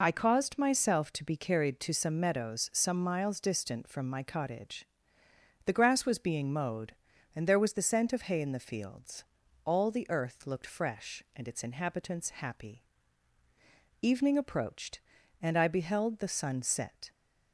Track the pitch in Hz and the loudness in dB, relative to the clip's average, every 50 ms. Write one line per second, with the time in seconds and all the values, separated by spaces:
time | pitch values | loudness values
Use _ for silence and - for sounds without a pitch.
0 | 147 170 165 - - 226 233 269 277 - - - 277 277 269 - - 220 185 156 | 4 2 2 4 4 4 6 4 2 0 -2 0 2 2 2 4 4 4 4 2
1 | 151 - - - 151 - 160 - - - 180 165 147 143 131 _ - - 156 - | 2 -2 -6 -8 -4 -4 -4 -4 0 2 2 4 4 2 0 _ -4 -2 -2 0
2 | - 165 156 160 180 175 156 131 117 113 110 113 - - - - - 185 180 180 | 0 0 0 2 0 0 0 0 -4 -4 -4 -4 -4 -2 0 0 0 2 2 0
3 | 180 180 180 180 196 208 202 - - 196 180 - - - 123 113 - - - 143 | 0 0 0 0 0 -2 -2 0 0 0 0 0 -2 -4 -6 -6 -6 -8 -6 -6
4 | 131 127 135 135 135 - - 165 143 135 120 113 107 - - - - _ _ _ | -4 -4 -4 -6 -6 -4 -4 -4 -4 -4 -6 -10 -12 -12 -14 -14 -14 _ _ _
5 | _ _ _ _ _ _ _ _ - _ _ _ _ - 185 - 233 247 262 262 | _ _ _ _ _ _ _ _ -20 _ _ _ _ 0 6 6 6 6 6 4
6 | - 262 226 - _ 180 160 151 143 139 143 151 143 123 113 110 110 - - _ | 2 0 0 2 _ 0 0 2 0 0 0 0 0 -2 -2 -4 -8 -10 -14 _
7 | _ _ _ - _ _ _ 156 165 175 196 202 214 208 - 202 185 - - 226 | _ _ _ -20 _ _ _ -2 2 4 4 6 4 2 2 0 0 2 2 2
8 | 233 233 254 240 - - 185 160 147 139 135 123 - - 123 110 101 95 - - | 2 2 0 -4 -2 -2 -2 0 0 -2 -4 -4 -6 -6 -8 -6 -6 -8 -12 -16
9 | - - - - - _ _ _ _ _ _ _ _ 160 170 185 202 226 220 247 | -16 -16 -16 -16 -16 _ _ _ _ _ _ _ _ 0 2 4 2 2 0 -2
10 | - - 170 151 127 120 - _ - 139 135 - - - - - 175 139 110 - | -2 0 0 0 0 -2 -6 _ -6 -6 -6 -6 -6 -14 -6 -4 -4 -4 -4 -6
11 | - - - - - _ _ - 120 120 117 - - 117 123 139 180 175 - 180 | -12 -14 -14 -14 -16 _ _ -10 -10 -8 -8 -6 -8 -6 -6 -4 -4 -2 -4 -4
12 | - - 180 170 - - - - 156 127 117 _ - 107 104 127 _ _ _ _ | -6 -4 -6 -6 -6 -8 -8 -6 -8 -8 -8 _ -14 -16 -16 -18 _ _ _ _
13 | _ _ _ _ _ _ _ _ _ _ _ _ _ - - _ _ _ _ _ | _ _ _ _ _ _ _ _ _ _ _ _ _ -20 -20 _ _ _ _ _
14 | - 233 254 247 269 285 285 285 269 - - 151 113 101 - - - - - - | 2 2 2 4 4 4 4 2 0 0 -2 -2 -2 -2 -6 -10 -14 -14 -14 -16
15 | _ _ - - _ _ _ _ - 165 160 170 165 170 160 185 160 160 208 208 | _ _ -20 -20 _ _ _ _ -2 0 4 4 4 4 2 0 0 0 0 0
16 | 214 233 220 - 202 180 - - - 143 131 131 120 - - - 120 - _ _ | 0 -2 -2 -4 -6 -4 -4 -4 -4 -2 -2 -2 -2 -2 -2 -2 -4 -6 _ _
17 | - - _ _ _ _ _ _ _ _ | -18 -18 _ _ _ _ _ _ _ _